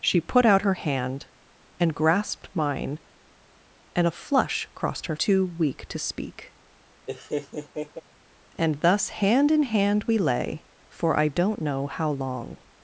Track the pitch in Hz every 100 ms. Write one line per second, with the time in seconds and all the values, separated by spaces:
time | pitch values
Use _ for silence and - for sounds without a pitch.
0 | - 170 - 247 233 190 208 185 160 135
1 | 127 135 - _ _ _ _ - 170 151
2 | 156 185 208 - - 175 147 131 127 151
3 | _ _ _ _ _ _ _ _ _ -
4 | 170 - - 277 147 - - - 147 143
5 | - 156 - 190 185 170 156 - - 156
6 | - - - - - - _ _ _ _
7 | - 131 - 147 143 156 139 151 151 -
8 | _ _ _ _ - - 165 147 170 202
9 | - - 196 247 285 311 262 214 202 208
10 | 208 226 160 123 - - - _ - -
11 | 165 - 151 143 190 220 156 135 143 -
12 | 156 139 135 127 - - - _